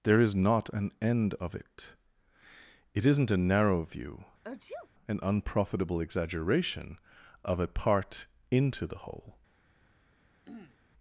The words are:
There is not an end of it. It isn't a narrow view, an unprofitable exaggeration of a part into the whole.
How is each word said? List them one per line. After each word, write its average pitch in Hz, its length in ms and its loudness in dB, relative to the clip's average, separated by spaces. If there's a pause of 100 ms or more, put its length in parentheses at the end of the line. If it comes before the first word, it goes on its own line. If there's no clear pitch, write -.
There 110 160 6
is 110 160 4
not 104 380 2
an 101 280 -4
end 110 340 0
of 87 180 -8
it. - 420 -14 (960)
It 101 120 -2
isn't 143 260 4
a 98 60 4
narrow 92 460 4
view, - 420 -12 (800)
an 107 140 -2
unprofitable 95 800 -2
exaggeration 85 960 -2 (460)
of 90 140 -2
a 87 80 0
part - 600 -2 (220)
into 127 380 0
the - 120 -10
whole. - 380 -16 (1600)